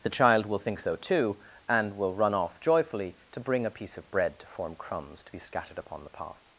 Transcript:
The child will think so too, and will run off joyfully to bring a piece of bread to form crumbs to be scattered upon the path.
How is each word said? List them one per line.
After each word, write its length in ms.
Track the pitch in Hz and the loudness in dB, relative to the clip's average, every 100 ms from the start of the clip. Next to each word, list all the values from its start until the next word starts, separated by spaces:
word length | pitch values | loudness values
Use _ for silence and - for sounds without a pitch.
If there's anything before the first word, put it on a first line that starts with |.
The 60 | 110 | -4
child 360 | - 123 113 | 6 8 8
will 140 | 104 101 | 4 -2
think 200 | - 98 | -2 -2
so 160 | 92 | -2
too, 420 | 82 - 185 113 98 - - - | -2 0 2 2 -2 -12 -14 0
and 260 | 117 107 | 2 2
will 200 | 101 95 | 0 -2
run 180 | 95 104 | 2 2
off 260 | 101 85 - | 2 -2 -2
joyfully 560 | 160 165 - 107 95 90 - | 2 2 2 -4 -6 -10 -14
to 80 | - | -8
bring 280 | 120 127 113 | -2 0 -2
a 40 | |
piece 280 | - 98 - | -4 -12 -12
of 120 | - | -2
bread 280 | 98 85 - | 0 0 -2
to 60 | - | -16
form 280 | - 82 82 | -8 -8 -8
crumbs 460 | - 87 71 78 | -8 -8 -8 -18
to 80 | - | -16
be 60 | 90 | -16
scattered 400 | - 82 - - | -8 -8 -8 -14
upon 260 | - 73 | -12 -14
the 60 | 73 | -14
path. 300 | - 76 - _ | -12 -14 -14 _